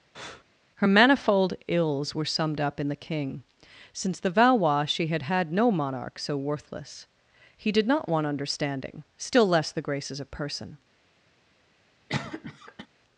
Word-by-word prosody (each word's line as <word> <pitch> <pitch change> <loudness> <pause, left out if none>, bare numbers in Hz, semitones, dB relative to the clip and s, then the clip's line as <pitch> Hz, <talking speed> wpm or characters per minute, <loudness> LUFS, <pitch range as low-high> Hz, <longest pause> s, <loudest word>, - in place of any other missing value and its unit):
Her 200 - +2
manifold 210 -3 +6
ills 145 -4 -1
were 155 0 -3
summed 155 -1 -1
up 145 0 -3
in 145 -1 -2
the 145 - -3
King. 145 -3 -7 0.5
Since 185 -4 -4
the 195 - -1
Valois, 175 - +5
she 160 +3 0
had 160 -2 -2
had 185 +2 -1
no 225 +7 +3
monarch 140 - -4
so 150 - -4
worthless. 145 +2 -8 0.5
He 215 -2 -2
did 220 +1 +3
not 290 - +1
want 155 -2 0
understanding, 145 0 -5
still 240 -5 +4
less 165 -4 +2
the 160 - -6
graces 140 -1 -6
of 135 - -13
person. 145 0 -8
155 Hz, 135 wpm, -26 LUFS, 145-195 Hz, 0.5 s, manifold